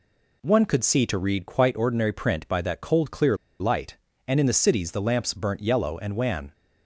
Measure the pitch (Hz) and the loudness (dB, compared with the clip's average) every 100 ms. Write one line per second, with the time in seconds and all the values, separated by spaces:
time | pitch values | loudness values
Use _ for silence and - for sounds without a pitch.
0 | _ _ _ _ 151 214 214 135 - 143 | _ _ _ _ 2 2 4 2 2 2
1 | 117 98 95 98 87 - 131 113 123 117 | 2 0 0 -2 -2 2 2 2 0 2
2 | 107 - 123 80 - 90 87 85 - 160 | 0 0 -2 -2 -2 -2 -2 -6 0 0
3 | 151 - 147 101 _ _ 110 98 - - | 0 0 2 2 _ _ -2 -2 -4 -18
4 | _ _ - 143 135 113 - 120 85 104 | _ _ -2 2 2 2 2 0 -2 -4
5 | 104 123 - - 101 98 104 123 76 82 | -2 -2 -4 -4 -4 -2 -2 0 -2 -6
6 | 101 101 123 82 71 _ _ _ | -6 -4 -2 -4 -8 _ _ _